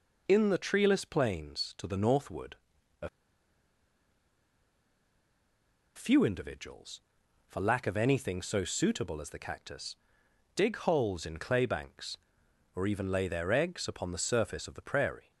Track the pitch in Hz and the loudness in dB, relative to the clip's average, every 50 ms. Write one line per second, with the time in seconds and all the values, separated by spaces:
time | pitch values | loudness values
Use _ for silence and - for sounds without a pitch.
0 | _ _ _ _ _ - 185 214 220 202 185 - - - - 202 202 202 196 185 | _ _ _ _ _ 4 6 6 6 4 2 2 0 0 2 4 6 6 4 4
1 | - _ - 151 135 110 92 80 76 71 - - - - - - - 87 98 98 | 0 _ 2 2 2 2 2 -2 -6 -8 -8 -8 -8 -8 -8 -10 -6 -4 0 2
2 | 101 113 131 143 - - 90 73 64 - - _ _ _ _ _ _ _ _ _ | 4 4 4 4 2 -4 -10 -10 -10 -10 -14 _ _ _ _ _ _ _ _ _
3 | - - _ _ _ _ _ _ _ _ _ _ _ _ _ _ _ _ _ _ | -12 -12 _ _ _ _ _ _ _ _ _ _ _ _ _ _ _ _ _ _
4 | _ _ _ _ _ _ _ _ _ _ _ _ _ _ _ _ _ _ _ _ | _ _ _ _ _ _ _ _ _ _ _ _ _ _ _ _ _ _ _ _
5 | _ _ _ _ _ _ _ _ _ _ _ _ _ _ _ _ _ _ _ - | _ _ _ _ _ _ _ _ _ _ _ _ _ _ _ _ _ _ _ -8
6 | - - 254 294 208 120 92 95 87 - 71 - - 69 64 50 - - - - | 2 4 6 6 6 4 2 -2 -8 -10 -10 -12 -12 -16 -16 -16 -18 -18 -18 -18
7 | _ _ _ _ _ _ _ _ _ _ - 92 92 104 123 123 - 113 90 104 | _ _ _ _ _ _ _ _ _ _ -6 -2 2 2 2 2 0 -2 0 2
8 | 113 131 139 120 - - 90 92 - - - 101 90 - - - - 226 226 - | 4 4 2 2 0 -4 -4 -4 -4 -2 -2 -2 -2 -2 -2 0 0 0 0 -2
9 | 110 85 80 76 76 - - - - - 78 - _ - 73 67 - - - _ | -6 -6 -6 -8 -10 -10 -12 -12 -8 -10 -10 -10 _ -14 -14 -12 -12 -14 -14 _
10 | _ _ _ _ _ _ _ _ _ _ _ - 190 240 208 - - 196 170 147 | _ _ _ _ _ _ _ _ _ _ _ 0 0 0 0 0 0 2 2 4
11 | 120 104 95 82 - 87 82 80 - - 127 123 127 110 95 78 71 67 _ - | 2 0 -2 -4 -6 -8 -8 -10 -2 0 2 2 2 2 0 -4 -4 -10 _ -16
12 | - - - _ _ _ _ _ _ _ _ _ _ _ _ 90 92 104 104 95 | -14 -14 -14 _ _ _ _ _ _ _ _ _ _ _ _ -2 0 0 0 0
13 | 98 95 95 95 95 90 85 85 85 90 110 139 165 185 175 - - - - - | -2 -2 0 0 0 -2 -2 -4 0 0 2 2 0 -2 -4 -8 -8 -8 -6 -6
14 | 95 90 87 85 - - 120 117 104 - - 76 - - 69 - - - - 139 | -6 -6 -4 -4 -2 0 2 0 0 0 -4 -10 -10 -12 -14 -16 -8 -2 0 0
15 | 131 90 62 60 _ _ _ _ | 0 0 -2 -8 _ _ _ _